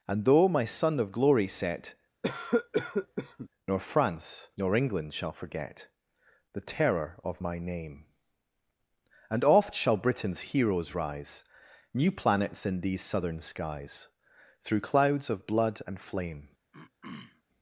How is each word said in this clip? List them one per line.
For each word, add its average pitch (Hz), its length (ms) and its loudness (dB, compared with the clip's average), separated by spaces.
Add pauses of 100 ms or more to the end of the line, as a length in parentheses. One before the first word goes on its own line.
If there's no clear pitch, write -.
"'And 101 180 -2
though 156 220 8
my 151 180 2
sun 156 340 2
of 101 120 -2
glory 120 360 4
set, - 460 -4 (1700)
Nor 95 120 0
France, - 760 -2
nor 95 180 2
England, 98 380 0
shall 80 180 -6
forget - 560 -10 (640)
The 101 80 -8
terror 90 640 0
of 92 200 -6
my 87 180 -4
name; 82 480 -8 (1200)
And 113 140 0
oft 165 320 6
shall 117 220 2
Britain's 98 560 -2
heroes 101 420 2
rise, 73 520 -6 (500)
New 156 160 2
planets 101 560 2
in 92 140 -2
these 92 220 0
southern 85 360 0
skies, 76 680 -4 (520)
Through 107 200 0
clouds 143 500 2
of 98 160 -4
blood 110 400 0
and 92 140 -8
flame.' 80 480 -6 (1120)